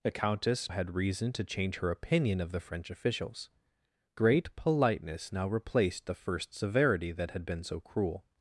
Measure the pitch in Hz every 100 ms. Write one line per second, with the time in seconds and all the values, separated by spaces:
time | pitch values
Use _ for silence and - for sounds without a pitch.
0 | 107 - 104 104 110 123 - 92 90 87
1 | 95 92 117 127 101 - 95 - 90 85
2 | - 165 127 95 85 87 - 85 80 -
3 | 123 113 87 - - _ _ _ _ _
4 | _ - 110 147 - - 165 151 123 107
5 | 80 80 - 95 95 110 - 127 92 -
6 | - 90 - 87 - - 104 120 147 92
7 | 85 85 87 95 87 85 85 85 - 110
8 | 95 98 _ _